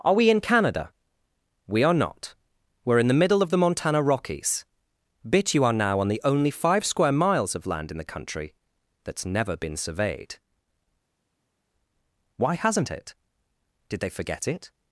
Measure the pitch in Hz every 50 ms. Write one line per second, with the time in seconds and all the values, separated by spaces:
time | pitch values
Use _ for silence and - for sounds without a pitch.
0 | - 165 190 214 233 220 220 214 - - 233 233 202 131 - - 76 - _ _
1 | _ _ _ _ _ _ _ _ _ _ _ _ _ - 98 110 131 160 175 156
2 | 107 73 - _ - - - _ _ _ _ _ _ _ _ _ _ 123 117 120
3 | 117 123 127 151 180 185 202 202 190 160 185 180 175 175 175 - - 160 151 151
4 | 143 139 139 127 - - 78 69 - - - - - _ _ _ _ _ _ _
5 | _ _ _ _ - 113 117 190 196 - - 147 131 120 113 110 104 98 98 98
6 | 98 101 107 113 - 143 139 143 143 147 - - - 165 185 214 208 - - -
7 | 170 143 139 147 170 196 196 147 104 90 - 87 - 92 85 78 78 78 82 80
8 | 80 - - 78 - - - 80 78 78 _ _ _ _ _ _ _ _ _ _
9 | _ - - - - 92 92 107 113 98 85 78 82 80 78 78 - - 80 90
10 | 104 98 71 - - _ - _ _ _ _ _ _ _ _ _ _ _ _ _
11 | _ _ _ _ _ _ _ _ _ _ _ _ _ _ _ _ _ _ _ _
12 | _ _ _ _ _ _ _ - 113 139 170 - - 220 214 202 139 - 76 -
13 | _ - - _ _ _ _ _ _ _ _ _ _ _ _ _ _ _ 107 92
14 | 104 92 - - 87 85 80 - - 131 156 190 - - _ _ _ _